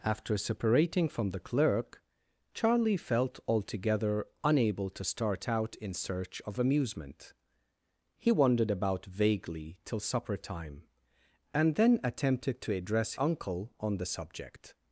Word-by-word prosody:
After 110 0 -1
separating 125 - +2
from 115 -6 -2
the 95 0 -6
clerk, 145 - +1 0.5
Charlie 225 -2 +3
felt 125 -5 -1
altogether 105 -1 0 0.2
unable 110 -10 +3
to 95 - -10
start 105 0 -2
out 115 -1 -1
in 100 -3 -7
search 90 0 -5
of 105 - -7
amusement. 125 - -1 0.8
He 235 - +3
wandered 125 - +4
about 95 -1 -1
vaguely 95 -4 -1
till 110 - -4
supper 115 -1 -2
time, 85 -7 -10 0.7
and 155 +1 +4
then 235 +4 +6
attempted 130 0 -1
to - - -3
address 105 +4 -1
uncle 115 - -2
on 105 -2 -1
the 90 - -4
subject. - - -8
110 Hz, 130 wpm, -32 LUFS, 95-130 Hz, 0.8 s, then